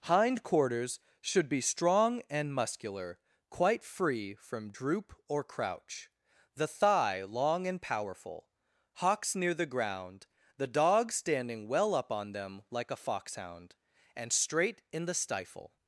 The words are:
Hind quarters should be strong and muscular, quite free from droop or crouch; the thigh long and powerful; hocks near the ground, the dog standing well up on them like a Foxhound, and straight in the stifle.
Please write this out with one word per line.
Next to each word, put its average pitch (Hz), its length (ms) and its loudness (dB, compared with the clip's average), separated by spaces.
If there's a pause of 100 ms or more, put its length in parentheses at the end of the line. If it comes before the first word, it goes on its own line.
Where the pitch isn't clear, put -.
Hind 220 360 4
quarters 123 580 2 (220)
should 170 260 2
be 131 140 0
strong 214 640 2
and 147 260 -2
muscular, 98 680 -4 (320)
quite 196 320 2
free 113 500 -2
from 107 400 -10
droop 147 420 -4 (140)
or 147 160 -2
crouch; - 680 -6 (460)
the 151 140 -2
thigh 131 560 2
long 147 420 0
and 185 140 -4
powerful; 95 640 -6 (480)
hocks - 400 0
near 180 180 2
the 165 120 0
ground, 98 600 -4 (300)
the 135 120 -2
dog 185 420 4
standing 120 560 -2
well 180 280 2
up 123 180 -2
on 104 180 -4
them 98 400 -8
like 120 200 -4
a 131 60 -4
Foxhound, 90 800 -8 (400)
and 117 160 -8
straight 175 520 0 (100)
in 165 120 -2
the 175 80 -2
stifle. - 640 -6 (120)